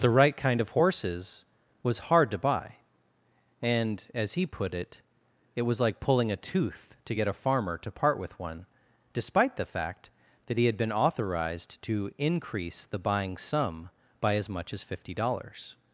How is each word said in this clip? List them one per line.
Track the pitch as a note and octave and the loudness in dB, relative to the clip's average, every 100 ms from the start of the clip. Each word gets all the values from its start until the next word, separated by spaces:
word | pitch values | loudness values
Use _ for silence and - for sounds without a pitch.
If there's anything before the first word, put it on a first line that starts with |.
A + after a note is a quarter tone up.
The | B2 | 6
right | A#2+ C#3+ | 8 6
kind | - C3+ A#2+ | 4 0 2
of | A2+ | 0
horses | - F3 - F#2+ F2 F#2+ - _ _ _ _ | 4 2 2 -4 -4 -8 -14 _ _ _ _
was | B2 A#2+ - | -2 -2 4
hard | E3+ B2+ | 4 4
to | G#2 | 2
buy, | C#3 A2 - - _ _ _ _ _ _ _ _ | 0 0 -4 -20 _ _ _ _ _ _ _ _
and, | A#2+ A#2 A2+ G#2 - | 0 2 2 -4 -6
as | A#2+ G#2+ | -4 -2
he | - F#3 | -2 -4
put | - F#2+ | -2 -4
it, | F2 - - _ _ _ _ _ | -2 -6 -12 _ _ _ _ _
it | - | -2
was | A#2+ A2+ | 0 2
like | A#2 - | 2 2
pulling | - B2+ A#2 | 2 4 4
a | |
tooth | G2 - F#3+ A2+ - - - | -2 -2 0 0 -4 -20 -20
to | - | -6
get | G#2+ G2+ | 0 0
a | |
farmer | F#2+ C3 C3+ F#2+ E2+ | 0 0 0 0 -4
to | A2 | -8
part | - D3 C#3 | 0 0 0
with | F2+ - | -6 -8
one, | F2 E2 F#2+ _ _ _ _ | -8 -8 -14 _ _ _ _
despite | B2 - F#3+ B3 - | -6 0 2 0 -2
the | F#2 | -6
fact | F#2 E2 - - _ _ _ - | -4 -4 -8 -20 _ _ _ -4
that | A#2 | 2
he | |
had | A#2+ G#2+ | 2 2
been | A2 | -2
authorized | G#2+ D3 - G2+ E2+ E2 F2 - - | 2 2 2 -2 0 -2 -4 -10 -12
to | - G#2+ G2 - | -4 -2 -4 -2
increase | D3 E3+ - G#2 E2+ - - | -2 -2 -4 -6 -6 -8 -8
the | G2 | -4
buying | G2+ G2+ F#2+ F#2 | 0 0 -2 -6
sum | - D3+ A#2 D#2+ F2 _ _ _ | -2 0 0 -4 -14 _ _ _
by | G#2+ G#2 | 0 0
as | G2+ | -2
much | F2+ - | -6 -6
as | G2 | -10
fifty | - F2+ - | -10 -10 -8
dollars. | F2+ A#2 A2 - - - - _ | -4 -2 -4 -8 -16 -18 -20 _